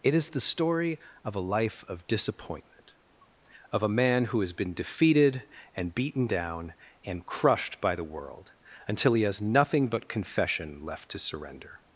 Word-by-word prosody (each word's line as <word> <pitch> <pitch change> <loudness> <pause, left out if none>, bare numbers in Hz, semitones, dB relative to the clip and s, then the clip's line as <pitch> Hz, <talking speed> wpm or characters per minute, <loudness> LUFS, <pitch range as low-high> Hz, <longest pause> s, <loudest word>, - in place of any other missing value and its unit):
It 140 - +4
is 160 -1 +4
the 150 -4 -4
story 165 +4 +2 0.2
of 110 - -7
a - - -3
life 105 +4 -2
of 90 0 -11
disappointment; - - -4 0.8
of 105 - -1
a 110 - +3
man 125 +3 +3
who 115 0 -1
has 90 -3 -2
been 90 0 -4
defeated 145 - +4 0.3
and 90 -2 -5
beaten 130 0 -1
down 85 -4 -4 0.3
and 90 -1 -8
crushed - - +1
by - - +1
the 85 - -7
world 80 -1 -13 0.3
until 110 +5 +4
he 115 -1 +3
has 100 -1 0
nothing 140 +5 +3
but 115 0 -4
confession 75 -2 -3
left 80 - -10
to - - -5
surrender. 70 -3 -5
110 Hz, 165 wpm, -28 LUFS, 90-135 Hz, 0.8 s, It